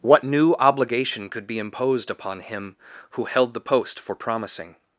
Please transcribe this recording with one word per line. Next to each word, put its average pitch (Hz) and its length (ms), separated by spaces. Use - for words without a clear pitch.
What 135 240
new 151 300
obligation 123 760
could 110 160
be 113 120
imposed 120 520
upon 95 300
him 98 360
who 113 140
held 123 280
the 113 60
post - 400
for - 160
promising?" 104 600